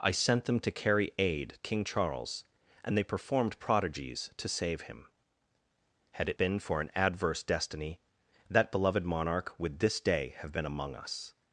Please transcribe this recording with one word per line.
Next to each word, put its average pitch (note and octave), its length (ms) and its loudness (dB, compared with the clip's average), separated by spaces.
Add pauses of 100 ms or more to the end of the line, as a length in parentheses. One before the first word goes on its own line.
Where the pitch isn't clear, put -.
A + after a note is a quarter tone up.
I G2 100 4
sent A#2+ 340 2
them A#2+ 160 2
to G#2+ 100 0
carry G#2 480 2
aid D#2 400 0
King G#2+ 260 -2
Charles C#2+ 580 -2 (400)
and G#2 140 0
they G2+ 60 4
performed A2+ 560 0
prodigies D2+ 760 0
to - 120 -6
save E2+ 320 -2
him; - 260 -14 (1040)
had - 180 -2
it - 100 -6
been F#2+ 220 2
for D#2 220 -2
an D2+ 140 -4
adverse F#2 480 0
destiny, D#2 560 -4 (500)
that G#2 220 4
beloved F#2+ 340 2
monarch E2+ 520 0
would D#2+ 220 -2
this G#2+ 200 2
day D2 380 2
have D2 140 -10
been D#2 140 -4
among C#2+ 300 -4
us." - 380 -12 (180)